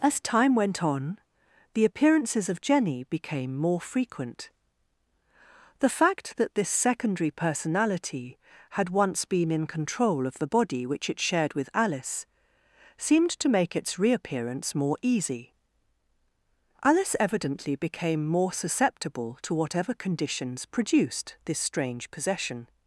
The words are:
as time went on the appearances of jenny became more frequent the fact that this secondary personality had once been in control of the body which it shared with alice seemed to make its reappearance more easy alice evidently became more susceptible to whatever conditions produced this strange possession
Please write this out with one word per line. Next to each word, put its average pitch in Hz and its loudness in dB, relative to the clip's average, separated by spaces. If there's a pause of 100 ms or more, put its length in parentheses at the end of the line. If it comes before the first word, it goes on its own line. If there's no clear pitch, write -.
as 285 2
time 247 4
went 202 2
on 147 -2 (560)
the 220 6
appearances 240 4
of 180 -2
jenny 190 2
became 131 -4
more 170 2
frequent - -6 (1300)
the 262 2
fact - 2
that - -2
this 202 0
secondary 208 0
personality 165 -2 (300)
had 190 0
once 196 0
been 170 2
in 156 0
control 156 -2
of 127 -4
the 151 -2
body 139 0
which 139 -4
it - -6
shared 160 0
with 139 -4
alice 175 -2 (720)
seemed 330 4
to - 0
make 185 2
its - -4
reappearance 139 0
more 143 2
easy 156 -2 (1300)
alice 339 4
evidently 156 -2
became 160 -2
more 175 0
susceptible 143 -2
to - -8
whatever 175 -2
conditions 143 -4
produced - 0
this 160 -4
strange 123 -6
possession 135 -6 (180)